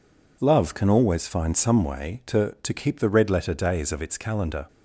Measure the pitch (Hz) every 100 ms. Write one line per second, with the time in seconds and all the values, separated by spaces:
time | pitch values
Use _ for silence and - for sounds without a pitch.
0 | _ _ _ _ 165 151 85 - 98 107
1 | 117 85 - 92 80 80 - 117 76 67
2 | 73 113 - 107 104 - - - - -
3 | 110 107 101 92 - 80 90 90 76 76
4 | 78 - 110 110 85 76 69 _